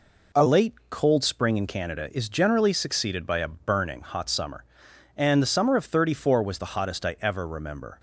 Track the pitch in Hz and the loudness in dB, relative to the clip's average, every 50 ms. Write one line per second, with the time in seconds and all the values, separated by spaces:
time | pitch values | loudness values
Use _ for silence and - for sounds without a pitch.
0 | _ _ _ _ _ _ _ 143 151 123 143 185 226 226 - - _ _ - - | _ _ _ _ _ _ _ 4 6 6 6 4 4 2 -4 -12 _ _ -6 0
1 | - 151 151 147 - - - _ 123 113 110 101 101 95 - 101 87 85 78 73 | 2 4 4 4 2 -2 -2 _ 0 2 2 0 -2 -4 -4 -6 -6 -6 -6 -6
2 | 76 69 - 135 113 104 104 - 175 208 233 226 220 208 185 - - 143 - - | -8 -6 -6 -6 -6 -4 0 2 2 2 4 4 2 2 2 0 -4 -4 -4 -4
3 | - 107 90 90 82 87 85 85 82 78 80 82 - - 101 98 92 80 67 62 | -4 -2 -4 -4 -2 -2 -2 -2 -2 -4 -8 -6 -2 0 0 0 0 -2 -6 -10
4 | 65 - - 90 82 - - - 82 73 65 - - _ _ - - - - - | -12 -8 -8 -6 -4 -4 -4 -4 -6 -6 -8 -14 -18 _ _ -20 -20 -20 -20 -20
5 | - _ _ - 143 143 143 143 135 - - 185 208 262 277 220 - - - 160 | -20 _ _ 0 2 4 4 4 2 2 0 0 2 2 2 0 0 0 0 2
6 | 165 165 147 - - 143 131 117 107 98 92 - 92 - - - 98 95 87 - | 2 2 0 0 2 4 4 4 2 0 -4 -6 -8 -6 -4 -4 -4 -4 -4 -4
7 | - 87 82 _ 107 107 95 95 90 82 80 78 76 76 73 71 64 55 - _ | -4 -6 -4 _ -2 -2 -2 -2 -6 -6 -6 -8 -8 -8 -10 -10 -12 -14 -16 _